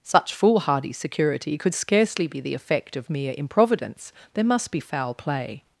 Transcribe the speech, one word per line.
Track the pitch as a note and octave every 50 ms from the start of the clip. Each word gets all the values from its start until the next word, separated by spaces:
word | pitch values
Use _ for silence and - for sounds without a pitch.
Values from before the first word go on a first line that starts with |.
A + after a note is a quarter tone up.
| _
Such | - - - - - -
foolhardy | - - G#3+ A#3 G3+ - - C#3+ C#3 C3 - -
security | - - D3 - - D#3 D3+ C#3 B2+ - D3+ D3+
could | D3+ - F#3 E3+
scarcely | - - - G3+ G#3 A3+ - - - F3
be | D#3 - C3+
the | B2+ C#3 C3+
effect | C3+ - - E3 B2+ - - -
of | C#3 B2 -
mere | D#3 C#3 C#3 C3+ B2+
improvidence. | - C#3+ C3+ - G#3 A3+ A3+ G#3+ D#3+ - - - - - - _ - - _ _
There | G#3 A3
must | A#3 B3 A#3 - -
be | - D3
foul | - - - C#3 C3 B2 B2
play. | - - D3+ C#3+ C3+ B2 A#2 G#2+ C#3 _ _ _ _